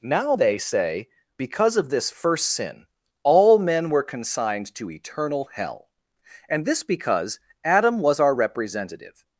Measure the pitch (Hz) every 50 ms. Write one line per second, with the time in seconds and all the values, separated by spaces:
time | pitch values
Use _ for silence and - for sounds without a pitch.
0 | - 120 143 190 262 294 277 202 127 107 104 101 - - - 104 90 80 80 92
1 | 117 _ _ _ _ _ _ - 135 123 - - 214 226 226 220 165 131 139 127
2 | - - - - - 170 165 156 - - - - 110 80 57 55 - _ _ _
3 | _ _ _ _ _ 143 156 180 202 220 220 214 190 175 165 165 165 160 151 143
4 | 135 - - 123 113 - - - 113 107 104 104 101 - _ - 117 87 80 78
5 | - - - - 151 147 147 139 135 - - - 98 73 - - - _ _ _
6 | _ _ _ _ _ _ - - _ _ 156 156 156 233 320 - - - 185 165
7 | - - 101 87 82 107 - - _ _ _ _ - 160 180 202 214 240 233 226
8 | 160 143 143 147 147 139 135 120 113 107 - 123 110 101 90 104 98 85 82 82
9 | - - _ _ _ _ _